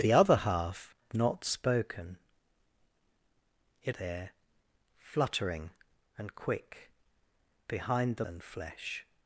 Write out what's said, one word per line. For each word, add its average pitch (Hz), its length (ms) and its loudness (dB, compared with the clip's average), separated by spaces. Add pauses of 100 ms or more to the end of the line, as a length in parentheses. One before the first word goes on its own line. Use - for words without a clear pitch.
The 107 120 4
other 170 240 8
half 87 580 -2 (180)
not 117 320 2
spoken. 104 720 -2 (1700)
Yet 127 120 -2
there, 90 380 -6 (680)
fluttering 90 720 -2 (480)
and 104 180 -12
quick, - 560 -6 (760)
behind 123 480 0
the 113 100 -4
and 85 160 -12
flesh. - 640 -12 (200)